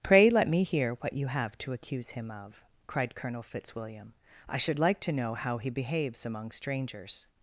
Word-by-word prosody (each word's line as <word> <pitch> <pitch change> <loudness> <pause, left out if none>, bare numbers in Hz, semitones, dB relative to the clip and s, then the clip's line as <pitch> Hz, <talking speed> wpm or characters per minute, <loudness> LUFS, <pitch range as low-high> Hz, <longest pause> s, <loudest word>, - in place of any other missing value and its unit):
"Pray 195 +4 +11
let 220 -2 +5
me 170 +4 +4
hear 145 -10 +1
what - - -3
you 140 +1 -3
have 115 -5 -3
to 130 - -4
accuse 125 0 -5
him 115 -4 -8
of," 105 0 -15 0.2
cried 130 -4 -2
Colonel 120 -2 -6
Fitzwilliam. 110 -1 -9 0.3
"I 130 - -3
should 145 +3 +3
like 180 +5 +4
to 170 - +1
know 120 -5 -2
how 120 0 -3
he 120 +3 -4
behaves 135 0 -2
among 110 -1 -7
strangers." 125 -8 -4
125 Hz, 195 wpm, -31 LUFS, 115-145 Hz, 0.3 s, Pray